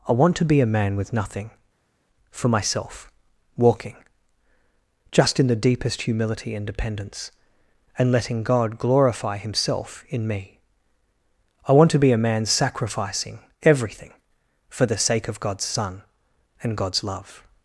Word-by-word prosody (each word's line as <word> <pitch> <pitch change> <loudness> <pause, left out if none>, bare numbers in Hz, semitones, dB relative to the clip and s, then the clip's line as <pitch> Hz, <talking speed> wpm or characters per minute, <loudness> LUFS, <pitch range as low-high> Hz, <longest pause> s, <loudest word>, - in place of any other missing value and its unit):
I - - +3
want 165 +8 +4
to 175 - +1
be 155 -2 +4
a 110 -5 +2
man 100 -2 0
with 100 +2 -6
nothing" 105 -1 -5 0.8
for - - -4
myself, - - -1 0.5
walking" 120 -3 +2 1.1
just - - +4
in 140 - +5
the 120 -4 0
deepest 125 -1 0
humility 115 -1 -3
and 105 -1 -7
dependence, 105 -3 -8 0.7
and 125 -1 +3
letting 120 -2 -1
God 115 -2 0
glorify 120 -5 +2
Himself 105 0 -3
in 115 -4 -4
me. 100 -1 -8 1.1
I - - +3
want 160 +4 +9
to 150 - +4
be 140 -2 +6
a 120 - +3
man 110 -1 0
sacrificing 110 -2 -1 0.2
everything 135 -10 +2 0.6
for - - 0
the - - -1
sake 115 0 +1
of 110 -2 -7
God's 100 -2 -4
Son 100 -3 -4 0.6
and 115 -3 -4
God's 95 -2 -1
love. 95 -2 -10
115 Hz, 145 wpm, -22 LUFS, 105-125 Hz, 1.1 s, want